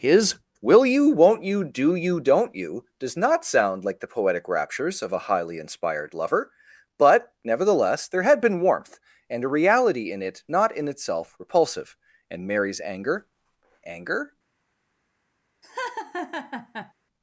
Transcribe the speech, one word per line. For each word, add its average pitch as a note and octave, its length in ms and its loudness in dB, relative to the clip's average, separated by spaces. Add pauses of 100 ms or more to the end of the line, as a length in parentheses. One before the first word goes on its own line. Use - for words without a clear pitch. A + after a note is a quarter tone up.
His F#3 380 2 (240)
"will G#3 200 8
you, C#4+ 280 4
won't G3 320 4
you G3 200 -2
do C#3+ 300 0
you, F3 260 -2
don't D3 360 2
you?" F2+ 300 -8 (120)
does B2+ 180 -8
not D4 300 0
sound F#2+ 400 0
like G2 140 -4
the - 80 -12
poetic F#2 400 -2
raptures F#2 560 -4
of F#2 100 -6
a - 160 -8
highly E2+ 300 -2
inspired D#2 560 -8
lover. E2+ 360 -2 (460)
But, D3+ 460 4
nevertheless, B2+ 640 0
there F#3 160 -4
had A#3+ 180 4
been G#3 200 0
warmth, D#3+ 380 0 (300)
and A#2+ 140 -6
a C3+ 140 -2
reality F3 540 2
in G2 120 -8
it F#2+ 240 -10
not G#3 280 0
in D3+ 120 -6
itself E2+ 500 -6
repulsive; - 600 -2 (340)
and F2+ 160 -10
Mary's G2+ 340 -2
anger G2+ 460 -6 (580)
anger? F3+ 480 -8 (3000)